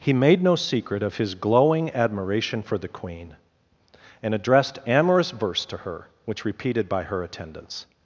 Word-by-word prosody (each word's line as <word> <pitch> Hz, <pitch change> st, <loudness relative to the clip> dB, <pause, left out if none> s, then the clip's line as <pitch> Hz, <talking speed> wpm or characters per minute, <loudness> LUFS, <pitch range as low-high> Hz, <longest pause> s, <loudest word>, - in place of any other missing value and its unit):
He 140 Hz, -, +3 dB
made 145 Hz, +8 st, +5 dB
no 180 Hz, -1 st, +5 dB
secret 125 Hz, -11 st, -2 dB
of 100 Hz, -3 st, -4 dB
his 105 Hz, -5 st, -3 dB
glowing 140 Hz, -, +3 dB
admiration 110 Hz, -1 st, -2 dB
for 105 Hz, -1 st, -4 dB
the 95 Hz, -, -9 dB
Queen, 85 Hz, -3 st, -14 dB, 0.9 s
and 110 Hz, -1 st, -2 dB
addressed 130 Hz, +5 st, +2 dB
amorous 170 Hz, +7 st, +4 dB
verse -, -, -3 dB
to -, -, -10 dB
her, -, -, -11 dB, 0.2 s
which -, -, -7 dB
repeated 115 Hz, -7 st, -3 dB
by 95 Hz, -2 st, -2 dB
her 90 Hz, +3 st, -5 dB
attendants. 85 Hz, -2 st, -12 dB
115 Hz, 165 wpm, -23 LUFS, 100-140 Hz, 0.9 s, made